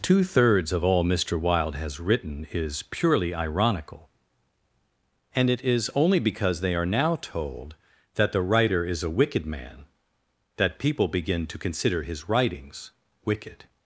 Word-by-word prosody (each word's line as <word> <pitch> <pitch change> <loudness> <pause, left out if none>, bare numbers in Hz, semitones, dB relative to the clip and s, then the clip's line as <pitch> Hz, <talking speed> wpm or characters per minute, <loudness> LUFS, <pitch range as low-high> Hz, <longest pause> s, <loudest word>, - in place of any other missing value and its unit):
Two 190 +1 +5
thirds 120 - +4
of 90 -2 -1
all 90 -1 +4
Mister 85 -1 0
Wilde 80 -2 0
has 75 -1 -7
written 80 -6 -1
is 80 -3 -4
purely 90 - +1
ironical, 85 +2 -2 1.3
and 125 0 +4
it 125 -1 +1
is 120 -4 +1
only 170 +7 +4
because 100 - -1
they 95 -1 0
are 85 0 -1
now 155 - +2
told 70 - -8 0.4
that 105 -1 +2
the 95 - +1
writer 105 -2 +3
is 85 -1 -4
a 85 - -3
wicked 135 - +1
man 70 -3 -10 0.7
that - - +1
people 145 +1 +1
begin 90 -2 -2
to - - -11
consider - - -1
his 80 -1 -9
writings 110 - -1 0.4
wicked." - - -5
90 Hz, 150 wpm, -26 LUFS, 80-115 Hz, 1.3 s, Two